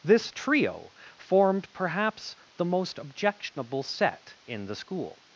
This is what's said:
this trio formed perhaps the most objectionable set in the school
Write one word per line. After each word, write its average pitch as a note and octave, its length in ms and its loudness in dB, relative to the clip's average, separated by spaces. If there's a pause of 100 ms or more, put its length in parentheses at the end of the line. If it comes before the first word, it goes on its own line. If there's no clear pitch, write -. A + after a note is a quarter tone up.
this G#3+ 300 4
trio G2 600 0 (240)
formed F#3+ 560 2
perhaps F#3+ 640 -4 (180)
the F3 80 -2
most F3+ 340 -2
objectionable C#3 840 -4
set - 540 -4 (100)
in A2 160 -8
the G2+ 120 -6
school A#2+ 500 -8 (120)